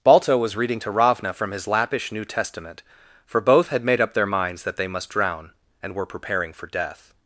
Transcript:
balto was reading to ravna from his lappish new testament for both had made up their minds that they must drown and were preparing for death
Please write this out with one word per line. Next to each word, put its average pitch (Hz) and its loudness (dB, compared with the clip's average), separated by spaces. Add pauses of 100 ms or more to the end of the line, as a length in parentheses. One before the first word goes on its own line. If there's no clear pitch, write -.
balto 143 8
was 113 -2
reading 113 -4
to 104 -6
ravna 110 2
from 101 -6
his 98 -8
lappish 113 -2
new 107 -8
testament 87 -8 (420)
for 113 0
both 135 6
had 123 -2
made 123 2
up 113 0
their 104 2
minds 92 -4
that 92 -6
they 92 -4
must 92 -8
drown 85 -4 (300)
and 95 -10
were 95 -4
preparing 87 -6
for - -14
death 80 -8 (120)